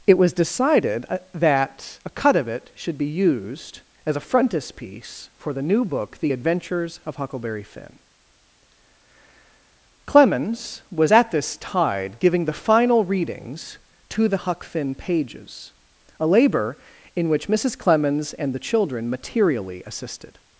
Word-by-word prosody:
It 190 -2 +9
was 180 -2 +4
decided 250 - +1 0.3
that 150 -6 0
a - - -7
cut - - +3
of - - +1
it - - -8
should 165 -4 -7
be 145 - -2
used 145 - -2 0.2
as 150 -2 -1
a 145 - -6
frontispiece 160 - -3
for 150 - -6
the 135 - -6
new 205 - +2
book, - - -5
The 150 -4 0
Adventures 170 +5 -2
of 155 -3 -9
Huckleberry 120 -7 -7
Finn. 105 - -19 2.1
Clemens 235 -5 +4
was 160 -4 +2
at 230 0 +7
this 150 -3 -2
tide 100 - -2
giving 180 -1 +3
the 155 - -2
final 230 +5 +4
readings 170 -6 -5 0.3
to 220 0 +2
the 195 -2 0
Huck 180 -2 -5
Finn 145 -5 -4
pages, 155 -3 -6 0.5
a 160 - +1
labor 230 +11 +3 0.4
in 170 -2 0
which 155 +5 -1
Missus 220 +3 +1
Clemens 150 -3 +1
and 140 -4 -4
the 130 - -5
children 130 - -1
materially 125 - -1
assisted. - - -11
165 Hz, 140 wpm, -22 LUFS, 140-195 Hz, 2.1 s, It